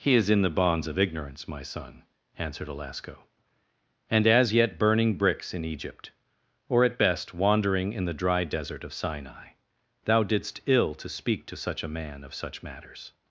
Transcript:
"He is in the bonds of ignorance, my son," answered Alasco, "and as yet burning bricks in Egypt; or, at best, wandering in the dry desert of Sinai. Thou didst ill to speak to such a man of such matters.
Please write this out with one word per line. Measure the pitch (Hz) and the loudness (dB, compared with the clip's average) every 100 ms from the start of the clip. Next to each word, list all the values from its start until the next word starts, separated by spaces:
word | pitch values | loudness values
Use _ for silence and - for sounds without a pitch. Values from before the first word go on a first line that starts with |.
"He | 143 | 4
is | 123 101 | 4 6
in | 104 | 4
the | 95 | 4
bonds | 82 90 82 78 | 2 2 2 0
of | 78 | 0
ignorance, | 98 80 71 67 - | 0 0 -8 -10 -10
my | 73 | -10
son," | 69 76 65 67 _ _ _ | -8 -10 -12 -16 _ _ _
answered | - 80 76 76 | -8 -6 -6 -8
Alasco, | 71 69 67 - 69 _ _ _ _ _ _ _ _ _ | -8 -8 -10 -14 -16 _ _ _ _ _ _ _ _ _
"and | 113 | 4
as | 110 117 120 | 6 6 6
yet | 117 117 87 | 4 2 4
burning | 107 110 113 | 4 4 2
bricks | 87 95 82 - | 4 2 2 -6
in | 90 | -6
Egypt; | 82 78 73 - - _ _ _ _ _ _ | -4 -6 -8 -12 -20 _ _ _ _ _ _
or, | 123 | 2
at | 123 - | 2 4
best, | 101 87 - | 2 2 -6
wandering | 87 98 107 98 95 95 | 0 4 4 2 0 0
in | 113 | -2
the | 90 | -2
dry | 78 90 90 | 0 0 0
desert | 85 80 71 73 | 0 -4 -4 -8
of | 73 | -10
Sinai. | - 87 76 67 - - _ _ _ _ _ | -6 -4 -4 -10 -16 -20 _ _ _ _ _
Thou | - 113 | 0 2
didst | 98 104 - - | 2 -2 -2 -8
ill | - 131 87 | 0 2 2
to | 73 - | -2 -10
speak | - - 98 | -6 -4 -4
to | - | -6
such | 87 - 82 | -8 -6 -6
a | 82 | -6
man | 78 78 71 | -6 -6 -10
of | 69 | -12
such | - 73 - | -10 -10 -10
matters. | 73 67 - - - _ _ | -12 -12 -16 -18 -18 _ _